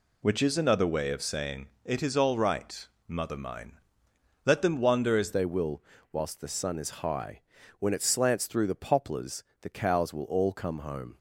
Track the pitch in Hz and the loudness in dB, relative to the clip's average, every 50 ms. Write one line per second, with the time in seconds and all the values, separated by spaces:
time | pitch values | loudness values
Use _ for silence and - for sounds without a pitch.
0 | _ _ _ _ - 107 107 - 139 139 139 165 160 131 110 95 95 85 80 78 | _ _ _ _ 2 2 2 4 2 2 2 2 4 4 4 4 4 2 2 0
1 | 71 69 71 69 - - - 76 73 71 69 67 67 - _ _ _ - 127 123 | 0 0 -2 -2 -4 -4 -4 -2 -4 -4 -6 -8 -12 -16 _ _ _ -4 -4 -2
2 | 156 139 131 143 139 135 127 113 110 98 82 64 - - - - - _ _ _ | -2 0 2 2 2 2 2 2 2 2 2 -2 -6 -12 -16 -16 -16 _ _ _
3 | _ - 85 82 80 76 78 71 67 64 60 60 58 60 - _ _ _ _ _ | _ -8 -4 -4 -4 -4 -6 -8 -8 -10 -10 -12 -14 -16 -20 _ _ _ _ _
4 | _ _ _ _ _ _ _ _ _ 131 151 - 196 175 160 131 117 123 123 123 | _ _ _ _ _ _ _ _ _ 2 4 4 4 0 2 4 4 4 4 4
5 | 120 117 113 107 101 104 - 98 92 90 85 92 85 78 73 71 _ _ - - | 4 4 4 2 2 2 0 0 0 2 0 0 0 0 -2 -6 _ _ -20 -20
6 | _ _ - 78 78 - - _ - 78 - - - 95 85 80 73 - - - | _ _ -4 -4 -4 -4 -6 _ -10 -8 -6 -4 -4 -4 -4 -4 -6 -8 -8 -6
7 | - 82 76 69 55 50 - - _ _ _ - - - - _ 101 104 101 80 | -4 -4 -2 -2 -6 -8 -12 -16 _ _ _ -20 -20 -20 -8 _ 0 0 0 0
8 | - - - 123 127 127 120 101 - - - 117 107 95 92 _ - - 147 139 | 0 0 2 4 4 2 2 2 -2 -2 0 0 0 0 0 _ 2 2 2 2
9 | _ - 78 65 62 65 - - _ _ _ _ - 82 - - 107 95 90 87 | _ -2 -6 -6 -6 -8 -10 -12 _ _ _ _ -14 -14 -8 -2 0 2 4 2
10 | 85 80 - 76 71 - 82 92 95 98 95 - - 87 80 76 73 73 69 67 | 2 0 -4 -8 -6 -2 0 0 0 0 -2 -2 -6 -4 -4 -4 -6 -6 -8 -8
11 | 64 62 60 _ | -8 -10 -14 _